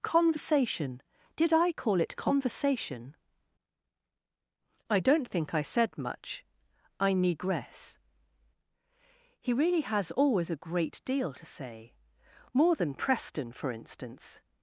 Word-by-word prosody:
"Conversation! 285 - +2 0.3
did 330 +1 +3
I 340 +2 +6
call 210 - +1
it - - -2
conversation? 250 - -1 1.7
I 205 -3 +4
don't 270 - +4
think 170 -7 -3
I 155 - +3
said 230 +10 +1
much. - - -6 0.6
I 195 0 +4
negress. 180 0 -1 1.4
He 245 - 0
really 325 +6 +3
has 210 - -1
always 240 - +3
a 165 - -1
great 165 +2 -3
deal 260 - -1
to 135 - -15
say. 120 -7 -10 0.6
More 320 +6 +5
than 145 - -1
Preston, 150 - -1
for 130 +1 -4
instance. 115 0 -9
200 Hz, 115 wpm, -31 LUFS, -, 1.7 s, I